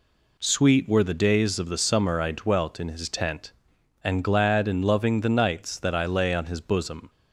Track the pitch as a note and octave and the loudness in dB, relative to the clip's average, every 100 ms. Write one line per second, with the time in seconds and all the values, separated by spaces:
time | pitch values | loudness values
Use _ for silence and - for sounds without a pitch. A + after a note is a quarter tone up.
0 | _ _ _ _ - - C#3+ C3 - G#2+ | _ _ _ _ -4 4 6 4 4 2
1 | F#2 E2+ G#2 G#2+ G#2+ F#2+ E2+ E2+ - A2+ | 2 2 4 4 2 -2 -6 -4 0 2
2 | F#2+ E2+ D#2+ D#2 G#2+ G2 D#2+ - E2+ E2 | 2 0 -2 -4 0 0 0 -6 -8 -8
3 | E2+ - E2+ D#2 - _ _ _ _ _ | -10 -4 -6 -6 -14 _ _ _ _ _
4 | G2 F#2 F2+ G2+ G#2 G#2+ G#2 F#2 G2 G#2 | -4 -2 0 2 2 2 0 0 2 2
5 | A2+ A2 A2+ A#2 G#2+ E2 - - F#2 E2+ | 0 0 0 2 0 -2 -10 -6 -4 -2
6 | F2 F#2 F#2 F2 E2 E2+ - F#2+ - D#2+ | -2 0 0 -2 -4 -8 -2 -2 -2 -12
7 | C#2+ _ _ | -16 _ _